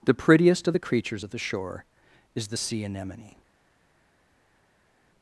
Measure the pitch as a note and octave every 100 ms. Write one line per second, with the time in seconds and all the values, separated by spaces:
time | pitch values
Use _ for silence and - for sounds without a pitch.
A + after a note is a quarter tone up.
0 | - B2 - D#3+ F3 F3+ - D#3+ - A#2+
1 | - G#2+ G2+ A#2 - G#2 F#2 F#2 - _
2 | _ _ _ - G#2 A2+ - A2+ G2+ G2
3 | F#2+ F#2+ G#2 - _ _ _ _ _ _
4 | _ _ _ _ _ _ _ _ _ _
5 | _ _